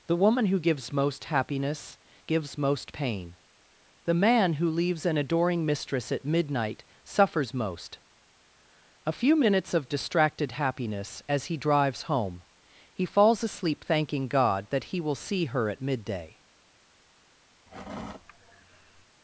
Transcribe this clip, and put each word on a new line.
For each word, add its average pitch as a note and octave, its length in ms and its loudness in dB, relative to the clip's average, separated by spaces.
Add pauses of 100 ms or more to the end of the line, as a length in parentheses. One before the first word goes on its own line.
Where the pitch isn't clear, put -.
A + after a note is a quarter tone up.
'The E3 80 2
woman G#3+ 320 4
who F#3 120 2
gives D3 340 0
most C#3 320 0
happiness C#3 720 -2 (280)
gives D#3 320 -2
most C#3+ 360 0
pain. G2 460 -6 (680)
The E3+ 100 0
man G3 400 4
who E3 140 0
leaves E3+ 360 0
an D#3+ 120 2
adoring E3+ 480 2
mistress D3 480 -2
at B2+ 120 -4
midnight C#3 600 -2 (180)
suffers E3 520 2
most. G2+ 440 -4 (1040)
A - 80 -2
few D4+ 240 2
minutes G3+ 380 2
of D3 140 0
distracted D3+ 640 0
happiness A#2 760 -4
as C#3+ 180 -2
he E3 100 -4
drives C#3+ 460 2
home. G2 420 -2 (480)
He F#3 120 -2
falls G#3 380 4
asleep F3 420 -4
thanking D3 440 0
God G#2+ 420 2
that C3+ 140 -2
he F3+ 160 -4
will D3+ 140 -2
see F3+ 320 -2
her A#2 220 0
at G2+ 120 -6
midday. G#2+ 600 -6 (2750)